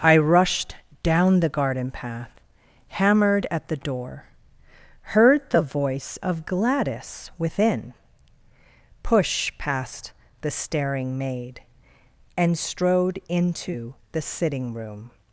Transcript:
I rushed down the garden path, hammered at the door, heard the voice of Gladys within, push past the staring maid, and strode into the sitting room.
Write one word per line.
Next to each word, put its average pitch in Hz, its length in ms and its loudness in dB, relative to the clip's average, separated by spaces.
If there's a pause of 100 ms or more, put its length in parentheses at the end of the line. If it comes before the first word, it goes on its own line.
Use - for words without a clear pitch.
I 160 140 8
rushed 170 580 2 (280)
down 180 380 4
the 160 80 2
garden 131 420 -2
path, 120 400 -10 (580)
hammered 202 640 2
at 165 160 -4
the 156 80 -2
door, 131 480 -8 (800)
heard 254 480 6
the 165 120 4
voice 139 600 -4
of 165 240 -4
Gladys 190 920 -4
within, 165 540 0 (1120)
push - 540 2
past - 540 -6 (280)
the 151 120 -4
staring 135 680 -4
maid, 127 420 -8 (760)
and 170 200 2
strode 180 720 0
into 170 680 -2 (180)
the 156 100 -2
sitting 131 500 -4
room. 110 380 -10 (220)